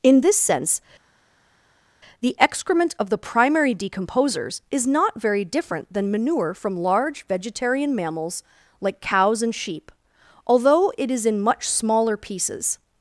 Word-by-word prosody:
In 260 0 +8
this 400 +8 +4
sense, 400 - +3 1.4
the 250 +1 -1
excrement 345 -4 +2
of 215 -2 -3
the 215 - 0
primary 260 +3 +3
decomposers 195 +7 -3
is 270 -3 0
not 315 - +1
very 205 -3 0
different 315 - -5
than 200 -1 -2
manure 230 - -1
from 200 -1 -6
large 200 - -1
vegetarian 245 +8 -2
mammals 165 -2 -5 0.4
like 195 -1 -4
cows 205 +3 +2
and 230 -1 -1
sheep - - -8 0.5
although 280 - +4
it 265 - -2
is 250 -3 -2
in 215 -3 +1
much 235 +5 0
smaller 225 -1 +2
pieces. 200 -3 -3
230 Hz, 140 wpm, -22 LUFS, 200-275 Hz, 1.4 s, In